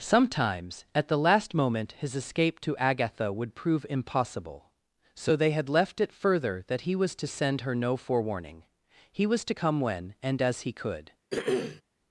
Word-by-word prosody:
Sometimes, 105 - +2
at 150 0 +2
the 155 - +3
last 205 +8 +5
moment, 115 -8 +1
his 140 +2 -7
escape 155 +5 0
to 150 - -2
Agatha 125 -5 +1
would 110 +2 -5
prove 160 -2 0
impossible; 130 -3 -4 0.4
so 160 - +2
they 155 0 +4
had 150 -2 -1
left 175 +7 +3
it 210 - +2
further 170 - 0
that 125 - -3
he 185 - +1
was 190 -1 +1
to 150 - -6
send 140 -1 -1
her 130 +1 -3
no 120 +2 0
forewarning; 105 - -3 0.5
he 200 - +1
was 230 0 +1
to 225 - -1
come 155 -8 +1
when 95 -5 -3
and 135 +1 -1
as 125 -2 +1
he - - -5
could. 75 +1 -7
135 Hz, 175 wpm, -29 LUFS, 115-160 Hz, 0.5 s, last